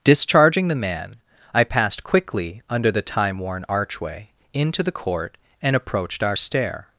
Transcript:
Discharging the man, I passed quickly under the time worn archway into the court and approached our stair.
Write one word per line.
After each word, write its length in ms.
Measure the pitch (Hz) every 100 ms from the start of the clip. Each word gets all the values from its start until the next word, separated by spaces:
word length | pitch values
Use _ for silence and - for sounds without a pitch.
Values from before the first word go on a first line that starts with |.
Discharging 640 | - 147 - 160 156 175 185
the 80 |
man, 420 | 143 98 82 95 113 _ _ _
I 120 | 113
passed 400 | 117 123 107 -
quickly 560 | - 151 - 104 85 95 -
under 220 | 120 113
the 100 | 104
time 360 | - - 101 95
worn 280 | 92 92 -
archway 640 | 101 101 - 78 80 110 _ _
into 300 | 143 151 165
the 80 | 180
court 460 | - - 85 85 _ _ _
and 160 | 139 131
approached 460 | - 104 90 -
our 160 | 104
stair. 540 | 101 - 139 110 80 -